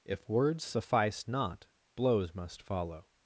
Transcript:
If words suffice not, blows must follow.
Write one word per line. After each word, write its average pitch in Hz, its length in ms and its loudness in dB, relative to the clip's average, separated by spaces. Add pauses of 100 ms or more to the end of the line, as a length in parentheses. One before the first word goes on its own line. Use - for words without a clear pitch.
If - 240 -6
words 139 360 2
suffice 107 640 0
not, 113 400 -4 (280)
blows 110 380 2
must 87 280 -10
follow. 85 500 -6 (140)